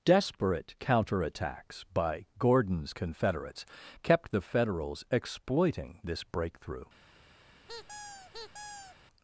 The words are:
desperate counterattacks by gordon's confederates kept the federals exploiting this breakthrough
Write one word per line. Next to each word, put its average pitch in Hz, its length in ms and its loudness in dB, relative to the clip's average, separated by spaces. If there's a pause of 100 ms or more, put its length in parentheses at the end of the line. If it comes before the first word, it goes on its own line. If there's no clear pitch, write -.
desperate 104 760 4
counterattacks 92 1120 0
by 82 320 0 (140)
gordon's 98 520 2
confederates 82 760 -4 (360)
kept - 300 2
the 104 80 2
federals 87 720 -2
exploiting 127 920 -2
this 85 200 -6
breakthrough 82 600 -6 (2500)